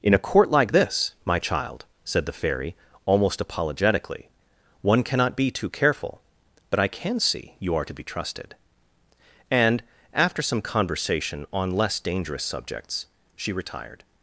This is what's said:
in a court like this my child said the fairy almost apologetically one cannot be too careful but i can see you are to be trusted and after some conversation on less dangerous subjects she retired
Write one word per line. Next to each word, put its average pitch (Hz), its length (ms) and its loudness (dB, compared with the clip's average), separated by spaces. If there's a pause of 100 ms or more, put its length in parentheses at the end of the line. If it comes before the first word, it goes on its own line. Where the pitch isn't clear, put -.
in 101 100 6
a 98 60 6
court - 300 6
like 127 240 4
this - 420 2 (120)
my 85 140 0
child 62 460 -4 (200)
said - 200 -2
the - 80 -6
fairy 71 440 -4 (280)
almost 98 360 4
apologetically - 880 -2 (500)
one 110 220 4
cannot 127 320 0
be 135 160 0
too - 180 -6
careful - 520 0 (500)
but 98 80 2
i 98 80 2
can 226 320 -4
see - 400 -4
you 90 160 -2
are 76 100 0
to - 80 -12
be 69 100 -12
trusted - 520 -10 (960)
and 117 320 4 (300)
after - 280 0
some 113 200 -2
conversation 82 920 -2
on 92 220 -2
less 101 260 0
dangerous 85 460 -4
subjects - 640 -8 (280)
she - 180 -6
retired 65 500 -8 (200)